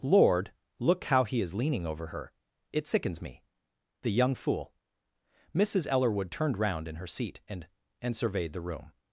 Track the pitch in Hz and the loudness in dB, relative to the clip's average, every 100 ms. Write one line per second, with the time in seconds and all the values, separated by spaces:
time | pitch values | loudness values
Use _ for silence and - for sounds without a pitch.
0 | 131 196 117 90 98 _ _ _ 123 175 | 4 6 6 4 -2 _ _ _ 0 0
1 | - 131 120 123 90 95 143 120 85 78 | 2 2 4 0 -2 -2 -2 -2 -2 -4
2 | 82 78 65 _ _ _ _ 151 - 160 | -6 -8 -10 _ _ _ _ -4 0 0
3 | - 82 76 - _ _ _ _ _ _ | 0 -4 -8 -12 _ _ _ _ _ _
4 | 120 104 127 131 - 90 71 _ _ _ | 0 2 2 0 -2 -2 -4 _ _ _
5 | _ _ _ _ _ 165 208 190 143 131 | _ _ _ _ _ 0 2 2 2 2
6 | 127 101 92 - 156 98 104 82 80 80 | 2 0 -4 -2 -2 0 0 0 -4 -8
7 | 92 - 113 - - 92 82 _ _ _ | -6 -4 -4 -6 -10 -10 -10 _ _ _
8 | 123 117 113 95 82 85 85 78 71 _ | -6 -2 0 0 -2 -4 -6 -6 -10 _
9 | _ | _